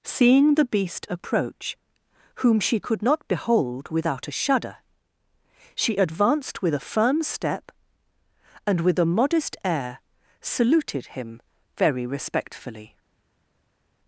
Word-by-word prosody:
Seeing 275 +4 +5
the 300 -1 +4
Beast 200 -7 -3
approach, 175 0 -3 0.6
whom 230 -3 +3
she 220 +2 +1
could 225 0 -3
not 295 +6 +1
behold 140 - 0
without 160 -4 -2
a - - -7
shudder, 270 - 0 1.0
she 225 - +1
advanced 205 - +1
with 170 -4 +1
a 145 - 0
firm 240 - +1
step, 315 - -4 0.9
and 195 -5 +1
with 180 +1 +2
a 175 - +4
modest 270 - +1
air 135 -9 -3 0.4
saluted 245 - +1
him 115 -3 -10 0.4
very 125 -5 +1
respectfully. 125 -4 -7
195 Hz, 115 wpm, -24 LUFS, -, 1.0 s, Seeing